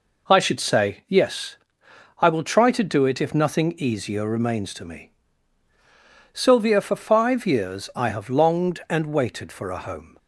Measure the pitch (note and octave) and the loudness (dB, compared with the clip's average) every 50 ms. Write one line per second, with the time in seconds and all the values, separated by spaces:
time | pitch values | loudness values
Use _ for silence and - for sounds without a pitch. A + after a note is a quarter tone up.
0 | _ _ _ _ _ - G3 F#3 F#3 - C#3 B2 - - - A2+ G#2 G2+ G2 - | _ _ _ _ _ 4 4 4 4 0 -4 -4 -2 0 2 2 2 2 -2 -8
1 | _ _ F#3+ F#3+ D#3+ - - - - - - _ _ _ _ _ _ _ - - | _ _ 2 2 2 2 -4 -12 -12 -14 -16 _ _ _ _ _ _ _ -20 -20
2 | - _ _ - - E3+ D#3+ D#3+ - - - G#3+ A#3 B3+ B3 B3+ G#3+ D3+ - D3 | -20 _ _ 2 2 2 2 2 -4 2 4 4 4 4 2 0 -2 0 2 2
3 | C3+ C3 C3 - D#3 - - D3+ D3+ C#3+ - E3+ D#3+ E3 E3+ - D3 B2 A2 G2+ | 2 2 0 -2 -4 -2 0 0 0 2 0 0 -2 -2 -2 -4 -4 -2 -2 -4
4 | - - G#2 G#2 G#2+ G#2+ A2+ A2+ A#2 A#2+ A#2 A2 G2 F#2 - - F#2+ E2+ E2 D2+ | -6 -6 -6 -4 -4 -2 -2 -2 -2 -2 -2 -4 -6 -8 -10 -14 -14 -14 -16 -16
5 | - _ _ _ _ _ _ _ _ _ _ _ _ _ _ _ _ _ _ _ | -18 _ _ _ _ _ _ _ _ _ _ _ _ _ _ _ _ _ _ _
6 | _ _ _ _ _ _ _ - - C4 B3+ A#3+ G3+ A3+ G#3 G3+ - - G3+ - | _ _ _ _ _ _ _ 0 4 4 4 4 4 2 2 2 2 0 -6 -6
7 | - - A3 A3 A3+ B3 C4 A#3+ - F#3+ C#3 A2+ F#2+ F#2 F#2 G2 - - - - | 0 2 2 2 4 2 -2 -2 0 0 0 0 0 -4 -8 -10 -12 -10 -6 -4
8 | B2 A2+ G2 A2+ G2+ - B2+ C#3+ D#3+ E3 E3+ E3+ F3+ F3+ E3+ - - - E3+ D#3+ | -4 -2 -4 -6 -6 -2 2 2 2 2 2 0 -2 -2 -4 -6 -6 -4 -4 -4
9 | D#3+ D3+ D3 D3+ B2+ G#2+ - - G2 E2 - - G#2+ F#2 F#2 F2 - F#2+ F2+ D#2 | -2 -2 -2 -2 -2 -2 -6 -10 -16 -14 -14 -10 -10 -8 -8 -8 -10 -10 -12 -12
10 | - - _ _ _ | -14 -20 _ _ _